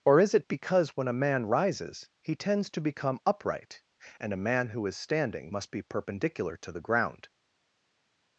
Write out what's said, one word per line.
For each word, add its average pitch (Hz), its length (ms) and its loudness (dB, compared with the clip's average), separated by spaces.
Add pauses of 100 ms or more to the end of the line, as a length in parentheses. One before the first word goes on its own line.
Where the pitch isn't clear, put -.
Or 143 160 8
is 202 140 6
it 202 160 2
because 170 480 0
when 127 140 -2
a 123 120 0
man 139 240 2
rises 117 600 -2 (140)
he 160 120 -4
tends 202 360 -2
to - 100 -6
become 143 460 -2
upright, - 580 -2 (340)
and 107 140 -4
a 95 140 -2
man 123 240 2
who 107 160 -4
is 92 100 -2
standing 101 580 -4
must 101 220 -6
be 101 120 -6
perpendicular 101 760 -4
to - 160 -12
the 82 100 -10
ground 110 460 -2 (1080)